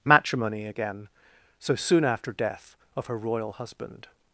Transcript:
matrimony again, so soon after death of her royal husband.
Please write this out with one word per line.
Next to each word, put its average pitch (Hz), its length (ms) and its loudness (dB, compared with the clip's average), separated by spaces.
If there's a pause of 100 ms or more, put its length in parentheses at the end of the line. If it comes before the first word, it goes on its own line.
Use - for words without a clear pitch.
matrimony 113 600 4
again, 104 420 -6 (520)
so - 160 0
soon 170 280 4
after 123 280 0
death - 420 -4 (220)
of 131 120 -6
her 120 120 -6
royal 110 360 -4
husband. - 540 -12 (260)